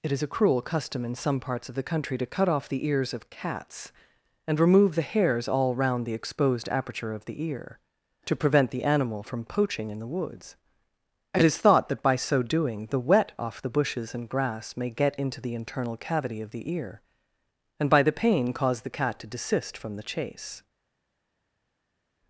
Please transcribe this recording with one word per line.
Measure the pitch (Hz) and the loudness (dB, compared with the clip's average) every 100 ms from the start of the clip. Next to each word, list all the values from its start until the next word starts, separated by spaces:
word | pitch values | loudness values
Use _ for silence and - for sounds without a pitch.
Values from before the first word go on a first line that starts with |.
It | 151 | -2
is | 135 | -2
a | 147 | -2
cruel | - 208 127 | 2 4 2
custom | - 160 - 127 | 0 -4 -2 -6
in | 120 | -4
some | 123 156 139 | -4 -2 -2
parts | 131 120 - | -2 -6 -4
of | |
the | 123 | -8
country | - 165 139 127 | -4 -4 -2 -4
to | |
cut | 127 - 190 | -4 0 0
off | 147 - | 0 -2
the | 135 151 | -4 0
ears | 139 127 | 0 -2
of | 117 - | -6 -10
Cats | - 180 120 - - - _ _ _ _ _ - | -10 -6 -6 -10 -16 -18 _ _ _ _ _ -4
and | 156 | 2
remove | 165 190 202 | 6 8 6
the | 160 | 2
hairs | 147 220 175 120 117 | 0 2 2 2 0
all | 127 131 | 0 2
round | 123 135 123 117 | 2 0 0 -2
the | |
exposed | 113 - - 139 123 - | -6 -6 0 2 2 -2
aperture | 131 - 110 113 | -4 -4 -8 -6
of | 107 | -6
the | 117 - | -8 -6
ear, | 160 131 - - _ _ _ _ | -4 -6 -8 -16 _ _ _ _
to | - | -2
prevent | 156 147 143 127 | 2 6 6 6
the | 127 | 2
animal | 143 147 123 107 | 2 2 2 -2
from | 107 120 | -6 -8
poaching | 117 - 202 - 110 | -4 0 0 0 -6
in | 107 | -6
the | 113 | -6
woods. | 175 170 - - - _ _ _ _ _ _ _ | -6 -6 -8 -18 -20 _ _ _ _ _ _ _
It | - | 4
is | 165 - | 4 6
thought | 214 151 - | 8 8 4
that | 135 | 0
by | 135 127 | 2 2
so | - 135 | 2 0
doing, | 120 160 147 107 110 | 2 0 0 -4 -2
the | 135 | -2
wet | 123 208 - - | 4 4 4 -6
off | 113 - | -8 -6
the | 123 | -2
bushes | 143 143 - 113 | 0 0 -4 -6
and | 123 117 | -8 -4
grass | 131 131 110 - - | -2 -2 -4 -10 -6
may | 123 | -6
get | 113 143 - | 0 0 0
into | 139 120 | -4 -4
the | 120 | -6
internal | 117 113 - 120 117 | -6 -6 -6 -6 -6
cavity | - 160 127 110 | -4 -4 -2 -6
of | 107 | -8
the | 117 - | -8 -6
ear, | 175 107 113 _ _ _ _ _ _ _ _ | -6 -6 -12 _ _ _ _ _ _ _ _
and | 143 | 4
by | 147 | 6
the | 139 | 4
pain | - 233 175 123 | 2 2 2 0
cause | 127 131 120 | 0 0 0
the | 123 | -6
Cat | - 131 - | -4 -4 -4
to | 107 | -10
desist | 113 - 143 - - | -10 -2 -2 -2 -12
from | 113 104 | -10 -8
the | |
chase. | - - 131 - - - _ _ _ _ _ _ _ _ _ _ _ _ _ _ _ _ | -8 -6 -6 -10 -16 -16 _ _ _ _ _ _ _ _ _ _ _ _ _ _ _ _